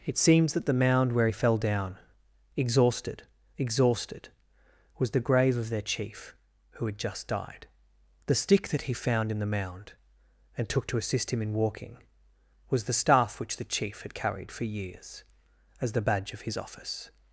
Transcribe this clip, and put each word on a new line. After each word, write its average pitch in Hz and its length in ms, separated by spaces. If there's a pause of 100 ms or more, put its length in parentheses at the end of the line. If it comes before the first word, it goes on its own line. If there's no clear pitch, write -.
It - 140
seems 165 360
that - 120
the 139 80
mound 127 400
where 117 140
he 113 80
fell 113 240
down 101 420 (560)
exhausted 123 720 (320)
exhausted 123 720 (680)
was 123 140
the 127 100
grave 127 360
of 113 140
their 107 100
chief - 560 (380)
who 123 100
had 104 120
just - 300
died. - 400 (600)
The 139 80
stick - 340
that - 140
he 127 100
found 113 360
in 107 120
the 104 120
mound 95 400 (640)
and 117 120
took - 180
to 123 100
assist - 360
him 117 100
in 107 100
walking, 110 460 (680)
was 123 160
the 123 80
staff 127 460
which - 180
the - 80
chief - 380
had 110 100
carried 98 380
for - 140
years, 98 580 (580)
as 110 120
the 113 80
badge 104 320
of 98 100
his 110 140
office. - 540 (220)